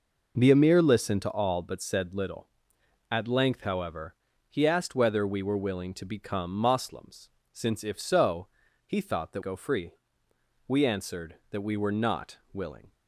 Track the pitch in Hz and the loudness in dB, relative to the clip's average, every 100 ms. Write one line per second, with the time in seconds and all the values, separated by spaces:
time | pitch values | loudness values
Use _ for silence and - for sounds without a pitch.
0 | _ _ _ 113 127 139 151 175 160 117 | _ _ _ 4 6 8 8 6 6 4
1 | - 101 104 104 98 90 90 95 - 98 | 2 -2 -2 -2 -2 -2 -4 -10 -4 -4
2 | 90 98 92 80 _ _ _ _ _ _ | -4 -6 -6 -8 _ _ _ _ _ _
3 | _ 113 107 123 131 123 104 92 85 80 | _ -4 0 0 0 0 -4 -4 -6 -8
4 | 80 _ _ _ _ - 151 170 - 127 | -14 _ _ _ _ 0 2 2 -2 2
5 | 117 104 101 98 95 104 98 92 90 92 | 2 2 0 -2 -2 -2 -2 -4 -6 -10
6 | 92 104 - 98 87 101 120 131 - - | -10 -10 -6 -4 -4 0 2 2 -2 -14
7 | - - - _ _ - 117 110 107 98 | -20 -20 -20 _ _ -6 -4 -4 -6 -8
8 | - 180 120 85 - _ _ _ _ 202 | 0 2 2 0 -10 _ _ _ _ -4
9 | - 90 80 101 95 95 - 123 85 _ | -2 -4 -4 -8 -8 -8 -2 -2 -2 _
10 | _ _ _ _ _ _ - 139 135 101 | _ _ _ _ _ _ -2 2 2 2
11 | - 87 82 - _ 104 104 104 104 104 | -4 -10 -10 -16 _ -6 -4 -2 0 0
12 | 113 80 - - _ 98 85 57 - _ | 0 -2 -8 -20 _ -10 -10 -10 -20 _